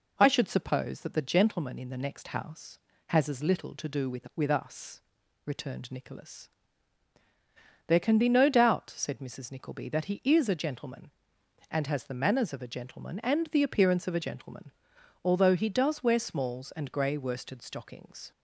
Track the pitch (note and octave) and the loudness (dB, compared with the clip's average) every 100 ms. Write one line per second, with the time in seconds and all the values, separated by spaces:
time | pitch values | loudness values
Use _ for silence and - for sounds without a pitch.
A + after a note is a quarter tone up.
0 | _ _ C#4 - A3 F#3+ - C#3 C3 C3 | _ _ 6 6 2 0 0 -2 -2 -8
1 | D#3+ D#3 C3+ E3+ G#3+ - C3+ B2+ B2+ B2+ | -4 -4 2 4 4 2 -6 -8 -8 -6
2 | C#3 - - A#2 - D#3+ - - _ _ | -6 -8 -6 -6 -6 -14 -18 -20 _ _
3 | _ E3 D3 B2+ D3+ F#3 C#3 C3+ D3+ C#3+ | _ 2 2 -2 0 0 -4 -8 -4 -2
4 | C3+ B2 - - C#3+ C#3+ - - - - | -2 -4 -8 -2 2 2 0 -16 -16 -18
5 | _ _ _ _ - C#3+ C#3 B2+ B2 C3 | _ _ _ _ -10 -8 -8 -8 -10 -12
6 | - C3 - - - _ _ _ _ _ | -12 -16 -16 -20 -20 _ _ _ _ _
7 | _ _ _ _ _ _ - _ - E3+ | _ _ _ _ _ _ -20 _ 2 2
8 | A3 A3 A#3+ B3 C#4+ B3 A#3+ F3 - - | 4 4 4 6 6 6 4 2 -4 -10
9 | - C3 B2+ - B2+ C3 - B2+ B2 D3+ | -8 -6 -10 -10 -12 -12 -10 -10 -4 -4
10 | D3+ G3+ C4 E4 A3 E3+ D#3 B2+ C3+ - | -2 -4 2 4 4 -2 -4 -6 -10 -12
11 | - _ _ _ _ _ _ D#3+ C#3+ C#3+ | -18 _ _ _ _ _ _ -4 -2 -4
12 | - B2 D3 B3+ A3 B2+ B2 B2+ B2 - | -4 0 2 2 -2 -4 -8 -8 -10 -10
13 | B2 F3 B3 D4+ D#4+ D4 C#4+ - F#3 F3+ | -8 -6 -2 -2 0 0 2 4 4 4
14 | F#3 E3+ C3+ B2+ - - - _ _ _ | 0 -4 -4 -8 -12 -14 -16 _ _ _
15 | _ _ F3+ F3+ F#3 F3+ G#3+ F#3+ C#4 D4+ | _ _ 0 6 6 6 2 2 0 2
16 | A#3+ A#3 - D#3+ B2+ B2+ C3+ - C#3+ D3 | 2 2 0 -4 -4 -4 -10 -8 -6 -2
17 | C#3 D3 B2+ A#2+ - B2+ - B2 - F#2+ | 0 0 -2 -4 -8 -14 -12 -12 -12 -18
18 | - - - _ | -18 -18 -20 _